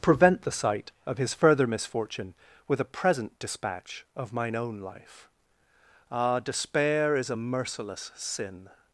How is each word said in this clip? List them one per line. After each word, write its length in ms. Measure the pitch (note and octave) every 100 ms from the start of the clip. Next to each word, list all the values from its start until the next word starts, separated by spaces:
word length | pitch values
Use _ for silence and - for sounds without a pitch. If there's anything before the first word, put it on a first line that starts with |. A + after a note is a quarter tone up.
prevent 400 | - C#3+ F3+ F#3
the 100 | -
sight 400 | - A2+ G#2 - _
of 120 | - B2
his 160 | B2
further 340 | - D#3+ C#3+ B2+
misfortune 680 | A2 - A#2 G#2+ - F#2+ - - - -
with 140 | C#3
a 40 |
present 460 | - - F#3 D3 A2 _
dispatch 640 | - - G#2+ F#2 - - -
of 180 | - A#2
mine 220 | A#2 A#2
own 240 | A2+ A#2+ G#2
life? 500 | F#2+ - - - - _ _ _ _ _ _ _ _
Ah, 280 | A#2+ B2 B2
despair 760 | B2 - - D3+ D3 D3+ D3+
is 140 | C#3+ B2
a 60 |
merciless 760 | A2+ A#2 B2+ B2 - G#2 F#2 - -
sin!" 540 | - - G2+ F2+ F#2+ - _